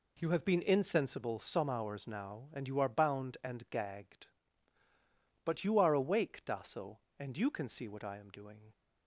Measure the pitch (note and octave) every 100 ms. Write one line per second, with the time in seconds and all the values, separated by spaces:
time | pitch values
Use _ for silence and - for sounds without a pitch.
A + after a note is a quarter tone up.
0 | _ - E3 F3 - F3 - G3 F#3+ E3
1 | C#3 C3+ A#2 A2+ - F3 C#3+ A#2+ A2 G#2
2 | - G#2+ G2 G#2+ C#3 D3 C3+ C3+ C3+ A2+
3 | D#3 C3+ C3 - C3 B2 A2 A#2 G2+ G2
4 | F#2+ - - _ _ _ _ _ _ _
5 | _ _ _ _ - D#3+ G3 G#3+ F3 C#3+
6 | C3+ G#3+ F#3 - - G2+ - A#2 G2 G#2
7 | _ _ C#3 B2+ C4 - C3 - A2 G#2
8 | G#2 G2+ G2+ G2+ G#2 G#2+ G#2+ _ _ _